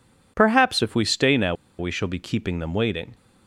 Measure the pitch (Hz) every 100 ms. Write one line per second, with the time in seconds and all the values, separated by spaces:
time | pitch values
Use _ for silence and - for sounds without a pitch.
0 | _ _ _ - 214 247 254 - 113 120
1 | 107 - 131 139 92 85 _ - 87 -
2 | 95 90 - 117 - 87 82 90 113 82
3 | - - _ _